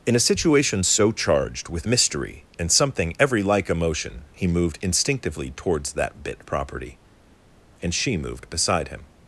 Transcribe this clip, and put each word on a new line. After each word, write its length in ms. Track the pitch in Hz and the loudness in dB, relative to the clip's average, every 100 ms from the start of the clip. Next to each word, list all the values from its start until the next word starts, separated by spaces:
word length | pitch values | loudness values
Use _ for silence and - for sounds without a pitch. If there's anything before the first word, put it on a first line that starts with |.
In 120 | - | 2
a 40 | 117 | 2
situation 640 | - 202 170 143 127 101 | 4 2 4 4 4 0
so 300 | 90 - 104 | 2 4 4
charged 580 | 110 - 76 57 62 - | 2 2 2 2 -6 -8
with 180 | 82 | -6
mystery 600 | 104 120 - 71 52 - - - | 0 2 2 -2 -6 -10 -18 -6
and 140 | 85 | 2
something 440 | - 143 123 82 - | 4 2 0 -4 0
every 240 | 143 117 | 2 2
like 260 | 98 101 95 | 2 2 2
emotion 580 | 85 85 80 - 64 - | 0 0 -2 -6 -12 -18
he 140 | - 90 | -4 0
moved 320 | 85 85 - | 2 0 0
instinctively 720 | 95 90 - 135 85 76 67 | -2 0 0 -2 -4 -6 -10
towards 440 | 69 98 80 71 | -6 -2 -2 -2
that 280 | - 67 - | -4 -4 -6
bit 240 | 73 - | -12 -12
property, 540 | - 71 69 - 65 - _ _ _ _ _ - _ - | -6 -6 -4 -8 -12 -16 _ _ _ _ _ -20 _ -8
and 100 | 87 | -4
she 240 | - 143 92 | -2 -2 -2
moved 320 | 64 58 - | -4 -10 -8
beside 380 | 85 - 90 78 | -4 0 0 -2
him. 220 | 67 - - | -10 -16 -20